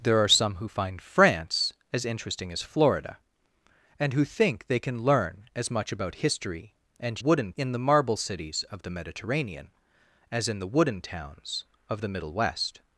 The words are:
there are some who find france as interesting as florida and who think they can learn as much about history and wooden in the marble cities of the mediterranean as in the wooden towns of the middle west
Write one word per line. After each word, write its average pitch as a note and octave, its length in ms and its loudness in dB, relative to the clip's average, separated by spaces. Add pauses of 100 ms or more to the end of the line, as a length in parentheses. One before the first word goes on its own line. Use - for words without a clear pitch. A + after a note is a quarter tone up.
there A2 200 6
are G#2 40 4
some G#2 280 4
who G2+ 120 -8
find F#2+ 320 -4
france - 720 2 (200)
as B2 120 -2
interesting G#2 460 -6
as E2+ 120 -6
florida B2+ 560 2 (800)
and C#3+ 140 0
who C#3+ 120 4
think D3 420 0
they B2 120 0
can A#2+ 240 -4
learn G#2 520 2
as A#2+ 140 -4
much A2 220 -2
about F#2+ 240 -6
history - 580 -4 (260)
and A#2 200 -6
wooden C#3 380 2
in C3 160 -2
the A#2+ 60 -2
marble B2+ 380 4
cities E2 540 -6
of F#2+ 120 -12
the F#2 80 -8
mediterranean F2 800 -6 (600)
as A#2 180 -2
in G#2 100 -2
the F#2 80 -4
wooden A#2+ 340 2
towns - 640 -10 (240)
of G#2+ 120 -4
the G#2+ 80 -4
middle E2 240 -6
west - 500 -4 (140)